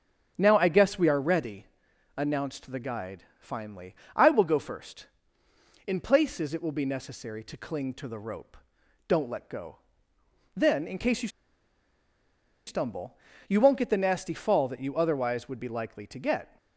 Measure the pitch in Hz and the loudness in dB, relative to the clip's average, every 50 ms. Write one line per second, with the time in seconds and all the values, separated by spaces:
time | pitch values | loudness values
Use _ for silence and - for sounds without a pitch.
0 | _ _ _ _ _ _ _ - 185 208 214 208 170 180 151 196 202 190 - - | _ _ _ _ _ _ _ 2 4 6 6 6 4 6 6 6 4 4 4 2
1 | 180 156 143 143 131 156 185 165 131 113 101 98 - _ _ _ _ _ _ _ | 2 4 4 2 2 0 0 0 0 -4 -12 -12 -18 _ _ _ _ _ _ _
2 | _ _ _ - 147 147 147 139 139 135 - - - - 127 131 120 135 120 110 | _ _ _ -4 -2 0 0 -2 -2 -6 -8 -14 -14 -10 -10 -8 -6 -6 -6 -6
3 | 92 92 95 90 - _ _ _ - - 131 117 110 104 104 92 90 92 - - | -6 -8 -10 -14 -16 _ _ _ -12 -10 -8 -8 -8 -10 -12 -14 -14 -16 -18 -20
4 | - - - - 233 311 302 240 190 151 160 143 - - 110 78 - - - - | -20 -6 4 6 6 8 8 6 4 4 2 0 0 -4 -10 -12 -12 -18 -20 -20
5 | - _ _ _ _ _ _ _ _ _ _ _ _ _ _ _ _ - 190 175 | -20 _ _ _ _ _ _ _ _ _ _ _ _ _ _ _ _ -4 -4 -4
6 | - - 269 294 320 - - - 160 139 151 160 170 160 143 151 139 135 135 131 | 2 4 4 4 4 2 -2 -6 -6 -4 -4 -4 -4 -4 -4 -2 -2 -2 -4 -6
7 | - - 123 - - 117 107 110 110 - - - - - 170 147 135 131 127 - | -8 -12 -16 -12 -10 -10 -10 -10 -10 -12 -14 -14 -10 -8 -6 -4 -4 -6 -8 -8
8 | - 123 110 107 104 113 101 80 - _ - - _ _ _ _ _ _ _ _ | -10 -10 -10 -8 -8 -8 -10 -10 -12 _ -20 -20 _ _ _ _ _ _ _ _
9 | _ - 185 160 143 120 120 104 _ _ - 110 87 80 - _ _ _ _ _ | _ 0 0 0 0 -2 -8 -10 _ _ -10 -10 -10 -12 -16 _ _ _ _ _
10 | _ _ _ _ _ _ _ _ _ _ _ 185 - - 202 139 160 180 185 180 | _ _ _ _ _ _ _ _ _ _ _ 2 2 2 2 2 -2 -6 -8 -2
11 | - 247 240 - - 208 - _ _ _ _ _ _ _ _ _ _ _ _ _ | 0 0 0 0 -4 -8 -10 _ _ _ _ _ _ _ _ _ _ _ _ _
12 | _ _ _ _ _ _ _ _ _ _ _ _ _ - - 180 147 120 95 90 | _ _ _ _ _ _ _ _ _ _ _ _ _ -8 -6 -4 -4 -4 -6 -8
13 | 90 - _ _ _ - - - - _ 190 208 240 277 269 - 247 - 214 190 | -12 -12 _ _ _ -20 -20 -20 -4 _ 4 6 6 6 6 4 2 0 2 2
14 | 190 190 185 170 - - 160 - - - 208 160 139 123 131 117 135 139 135 156 | 2 0 0 0 -4 -8 -8 -4 0 2 2 2 2 0 -4 -6 -6 -4 0 2
15 | 170 165 151 135 123 120 123 120 - - 135 113 123 120 113 117 113 110 - - | 2 2 2 0 0 -2 -2 -4 -6 -8 -10 -8 -8 -6 -6 -6 -6 -8 -10 -14
16 | 104 - - 127 139 277 - 104 - _ _ _ _ _ _ | -16 -12 -12 -6 -2 -2 -2 -2 -4 _ _ _ _ _ _